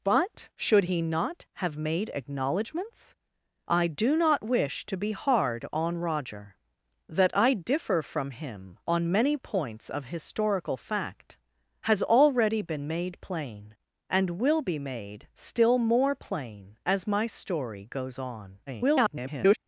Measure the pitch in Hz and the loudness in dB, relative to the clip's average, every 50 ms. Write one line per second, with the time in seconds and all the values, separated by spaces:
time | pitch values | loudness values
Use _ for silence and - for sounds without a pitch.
0 | _ 196 208 262 349 440 _ - - - _ - - - 220 202 180 175 185 170 | _ 4 4 4 4 2 _ -16 -18 -18 _ -4 2 6 6 6 6 4 0 0
1 | 165 160 160 160 190 277 359 _ - _ _ - 190 165 147 151 156 156 160 170 | 0 0 0 0 0 -2 -4 _ -16 _ _ -4 -4 -4 -2 -2 -2 0 0 0
2 | 214 220 - 143 127 - 143 139 135 135 151 190 226 - - 330 403 466 _ - | -2 -2 -4 -8 -6 -6 -4 -2 0 0 0 0 -2 -2 -4 -6 -6 -6 _ -16
3 | - - - _ _ _ _ _ _ _ _ _ _ - 170 175 170 170 147 - | -18 -18 -18 _ _ _ _ _ _ _ _ _ _ 0 0 2 2 0 0 0
4 | 208 254 302 320 339 311 302 - - 220 247 220 151 139 - - - - 208 175 | 0 2 2 2 4 2 2 0 0 0 2 2 2 0 -2 -8 -6 -6 -4 -4
5 | 202 214 208 - - - 262 202 147 123 117 117 - - - 156 165 170 175 170 | -2 -4 -4 -2 0 2 2 2 2 0 -2 -4 -6 -6 -4 -2 -2 -2 -2 -2
6 | 170 170 156 151 131 - 107 104 104 104 _ _ _ _ _ _ _ _ _ _ | -2 -2 -2 -2 -4 -6 -10 -12 -12 -16 _ _ _ _ _ _ _ _ _ _
7 | _ - 156 175 185 180 - 196 220 269 269 190 165 - 262 330 - - 202 165 | _ -6 2 2 2 4 4 4 4 4 2 0 0 -2 -2 -2 0 0 0 0
8 | 147 - - 151 135 139 123 117 147 135 107 98 95 95 104 _ _ - 170 170 | -2 -2 -4 -4 -4 -4 -6 -8 -8 -8 -8 -10 -12 -14 -16 _ _ 0 0 2
9 | 170 170 180 208 254 285 302 - - - - 185 147 120 107 110 - - - 143 | 2 2 2 2 2 2 0 -2 -4 -2 -2 -2 -2 -2 -6 -10 -8 -6 -6 -6
10 | 135 120 160 165 - - - - 214 214 202 185 - - 135 - - - 214 202 | -6 -6 -8 -8 -8 -6 -2 0 0 2 0 0 0 -4 -6 -4 -4 -6 -4 -4
11 | 165 98 107 _ - _ - _ _ _ _ _ _ _ _ _ - - 214 185 | -4 -6 -10 _ -20 _ -20 _ _ _ _ _ _ _ _ _ 2 2 2 2
12 | 202 - 226 254 294 302 254 247 226 208 226 220 190 - 156 143 143 147 160 170 | 4 4 6 6 6 6 6 2 2 2 2 0 -2 -2 -4 -4 -2 -2 -2 -2
13 | 175 180 175 _ - - 185 165 147 123 107 104 104 107 107 _ _ _ _ _ | -2 -4 -6 _ -8 -6 -4 -4 -4 -6 -8 -12 -14 -16 -20 _ _ _ _ _
14 | _ _ - 190 190 175 175 175 233 277 320 320 262 196 165 147 139 135 131 117 | _ _ 0 2 2 0 0 0 2 2 2 2 0 -2 -2 -2 -4 -6 -6 -6
15 | 101 101 104 117 - _ _ - - - - 233 226 233 247 247 233 220 233 247 | -8 -8 -10 -14 -16 _ _ -10 -10 -4 4 4 6 6 6 4 4 4 4 4
16 | 269 277 285 _ - - 196 156 131 117 107 101 95 98 107 _ _ 170 190 190 | 4 2 0 _ -4 -6 -4 -4 -4 -6 -10 -14 -16 -18 -20 _ _ 0 0 0
17 | - 208 202 202 226 226 - - - - 180 156 131 117 110 98 101 117 - 139 | 0 0 0 0 0 -2 -4 -8 -4 -2 -2 -2 -2 -4 -6 -8 -10 -6 -6 -6
18 | 131 131 123 - 131 127 120 107 101 95 95 - _ 139 127 107 156 269 302 269 | -6 -4 -6 -6 -6 -6 -8 -8 -10 -14 -16 -14 _ -10 -6 -2 0 2 4 4
19 | 233 208 - 135 123 131 151 131 107 190 220 - _ | 2 0 0 -6 -8 -6 -6 2 4 4 4 4 _